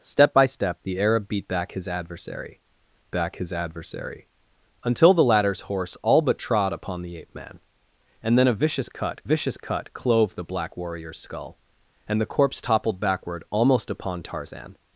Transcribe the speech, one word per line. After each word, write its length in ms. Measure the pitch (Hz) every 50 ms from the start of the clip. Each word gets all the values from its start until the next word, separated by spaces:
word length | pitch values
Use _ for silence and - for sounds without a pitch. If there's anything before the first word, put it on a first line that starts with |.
| -
Step 300 | - - - 143 143 _
by 140 | 135 135
step 320 | 131 - _ 104 92 85 _
the 180 | _ 95 92 92
Arab 280 | 101 107 113 113 101
beat 200 | - 104 101 98
back 260 | - 95 90 87 - -
his 140 | 98 87
adversary 720 | 90 87 87 85 85 85 82 - - - - - - - _ _ _ _ _ _ _ _ _ _ _
back 260 | - 90 85 85 -
his 140 | - 92 85
adversary 760 | 90 85 85 82 82 85 82 - - - - - - - _ _ _ _ _ _ _ _ _ _ _ _ -
until 300 | 120 123 - 160 175 190
the 100 | 170 147
latter's 380 | 120 113 107 101 101 98 -
horse 340 | - - 101 95 92 - - -
all 180 | - 110 127 160
but 200 | 156 139 117 -
trod 340 | - - 120 107 98 95 90
upon 300 | 82 - - 92 87 87
the 120 | 87 87
ape 180 | 82 - _ _
man, 260 | - 73 - - - _ _ _ _ _ _ _ _ _ _ _ _ -
and 140 | 113 117
then 100 | 123 131
a 60 | 127 113
vicious 360 | 101 139 160 - - 117 -
cut 340 | - - 107 87 - -
vicious 360 | _ 104 151 151 - 135 - -
cut 340 | - - 104 87 - - _
clove 400 | - - 127 117 113 110 101 -
the 80 | - 87
black 340 | - 92 90 85 85 -
warrior's 420 | 90 87 85 85 82 80 82 80 -
skull, 380 | - - 80 78 71 67 - _ _ _ _ _ _ _ _ _ _
and 140 | - 107 107
the 60 | 110
corpse 340 | - - - 139 131 - -
toppled 400 | - - 113 110 - 113 98 92
backward 420 | 104 101 95 87 - 87 85 85 - _
almost 400 | - 107 117 135 135 120 - -
upon 320 | 101 - - 95 90 87
Tarzan. 560 | 82 - - 78 73 - - - - - 101 _ _ _ _